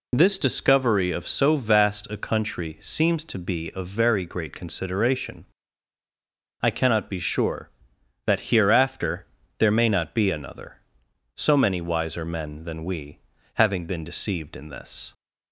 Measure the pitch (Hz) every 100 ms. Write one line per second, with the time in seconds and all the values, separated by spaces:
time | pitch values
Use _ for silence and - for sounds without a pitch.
0 | _ 123 190 - 135 - - 135 131 104
1 | 90 85 - - 143 156 107 107 104 101
2 | - 110 - 110 107 - 82 78 - -
3 | 165 170 - 98 87 87 82 95 92 101
4 | 117 107 87 90 78 - 87 - 92 92
5 | 120 131 - - 87 _ _ _ _ _
6 | _ _ _ _ _ _ 120 - 127 110
7 | - 92 - - 107 73 76 _ _ _
8 | _ _ - 98 - 113 101 117 131 -
9 | 80 87 - _ _ _ 110 110 117 98
10 | 80 - 101 78 67 - - - _ _
11 | _ _ _ - - 143 110 92 85 82
12 | 82 85 82 85 76 76 82 80 82 87
13 | 73 - _ _ _ - 110 92 82 85
14 | 76 - - 90 76 69 76 69 - -
15 | - _ _ _ _